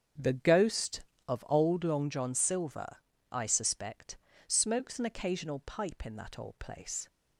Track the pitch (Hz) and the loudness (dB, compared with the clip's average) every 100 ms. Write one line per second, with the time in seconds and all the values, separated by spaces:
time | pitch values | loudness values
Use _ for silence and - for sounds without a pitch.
0 | _ 147 135 131 - 170 220 - - - | _ -2 0 2 6 8 8 2 -4 -8
1 | - _ - 127 - 151 160 175 165 147 | -12 _ -4 -4 2 4 6 4 2 0
2 | 143 139 127 131 - 185 160 107 - - | 0 -2 -2 0 0 0 -2 -6 -10 -12
3 | _ _ _ 127 110 - 110 - 101 - | _ _ _ -6 0 0 0 -2 -8 -10
4 | - - _ - - - 214 233 - - | -18 -20 _ -20 -2 0 2 0 -2 -6
5 | 233 - 185 180 156 143 - - 214 - | -6 -2 -2 -2 -4 -6 -8 -6 -6 -6
6 | 113 107 - - 107 - - - - - | -10 -10 -12 -10 -12 -10 -12 -12 -8 -8
7 | - _ _ | -10 _ _